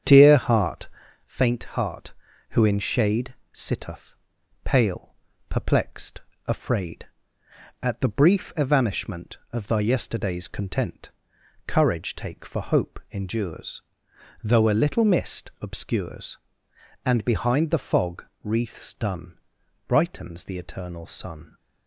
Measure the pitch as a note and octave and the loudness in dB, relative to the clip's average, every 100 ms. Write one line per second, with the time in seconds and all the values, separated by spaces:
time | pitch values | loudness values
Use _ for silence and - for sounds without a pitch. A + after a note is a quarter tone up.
0 | - C#3 C#3+ C#3+ - A2 F2+ - - - | 8 10 10 8 4 0 0 -4 -14 -16
1 | - _ - - A#2+ A#2+ - - G2+ - | -20 _ -16 -2 0 0 -6 -4 -4 -6
2 | - - _ _ _ - G#2+ G2+ - - | -16 -18 _ _ _ 2 2 2 -2 0
3 | G#2+ A2 B2+ - _ - - A2+ - F#2 | 0 0 -6 -14 _ -2 0 0 -6 -12
4 | - _ _ _ _ _ - C3 A2 F2 | -18 _ _ _ _ _ 2 2 2 -2
5 | - _ _ _ _ - - B2+ - - | -12 _ _ _ _ -2 2 0 0 -8
6 | - - - _ - A#2 - A2+ F2 - | -8 -8 -20 _ -6 -6 -2 -4 -4 -10
7 | - _ _ _ _ - - _ B2+ - | -20 _ _ _ _ -20 -20 _ -6 -2
8 | A#2+ - D#3 G3 - - C3+ C#3+ A#2 - | -2 4 4 4 -2 -4 0 2 2 -2
9 | - F2 - - _ A#2+ G#2+ A2 G#2+ B2+ | -6 -8 -10 -18 _ -8 -2 0 0 0
10 | - A2 G2 F2+ - - G2 - G2+ - | 0 -2 -4 -2 -4 -4 -4 -2 -4 -6
11 | - _ _ _ _ _ - - C#3+ E2+ | -20 _ _ _ _ _ -2 2 2 0
12 | - - F#2 - - G#2+ - D3 - - | -6 -8 -10 -10 -8 -8 0 0 0 -10
13 | - G2+ F#2 A2+ F#2 D#2+ - - _ _ | -10 -8 -4 -4 -6 -8 -12 -12 _ _
14 | _ _ - - A2 A#2+ A2 G#2 D3 - | _ _ -20 -10 2 4 4 2 2 2
15 | A3 D#3+ - - - _ G2 - - A2 | 2 2 0 -4 -4 _ -4 -2 0 -2
16 | E2 - - - _ _ _ _ - - | -4 -10 -10 -12 _ _ _ _ -20 -8
17 | C3 A#2+ G#2 G#2+ B2 C3 D#3+ D3+ - C#3 | 0 0 0 0 0 0 0 -2 0 0
18 | F2+ F2 - _ G#2 A2+ A#2+ - - - | 0 -6 -18 _ -2 -2 -2 -4 -4 -2
19 | G#2+ F2 E2+ _ _ _ _ _ - B2 | -4 -4 -10 _ _ _ _ _ 0 0
20 | E3+ - E2+ E2+ - F2+ - - F2+ E2+ | 0 -6 -10 -8 -6 -6 -8 -8 -8 -10
21 | E2+ - F#2 D#2 D2+ _ _ _ | -2 -2 -2 -10 -16 _ _ _